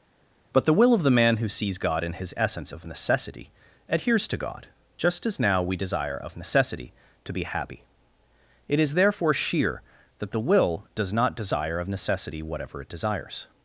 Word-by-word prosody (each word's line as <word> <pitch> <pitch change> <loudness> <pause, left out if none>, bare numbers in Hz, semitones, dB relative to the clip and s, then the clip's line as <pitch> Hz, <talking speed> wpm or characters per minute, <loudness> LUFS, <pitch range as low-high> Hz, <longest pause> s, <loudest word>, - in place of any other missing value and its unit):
But 130 - +3
the 155 - +4
will 240 +7 +6
of 210 -8 +3
the 140 - +3
man 115 -2 +5
who 110 -2 -3
sees 100 -2 +3
God 80 +1 -2
in 85 +1 -6
His 95 -2 -4
essence - - 0
of 80 - -13
necessity 80 -2 +1 0.4
adheres 215 +6 +2
to - - -2
God, - - -9 0.3
just 175 +3 +1
as 225 -3 0
now 95 -3 +2
we 90 +1 -3
desire 95 +1 -3
of - - -12
necessity 60 0 +1 0.3
to - - -7
be - - -4
happy. - - -7 0.8
It 145 - +1
is 150 -1 +4
therefore 185 -4 +3
sheer - - -1 0.4
that 105 -1 -8
the 110 - -3
will 110 - +1
does 105 -3 -2
not 120 +3 +1
desire 85 -6 -2
of 90 +2 -6
necessity 80 -5 0
whatever 80 -1 -9
it - - -14
desires. - - -5
110 Hz, 185 wpm, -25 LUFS, -, 0.8 s, will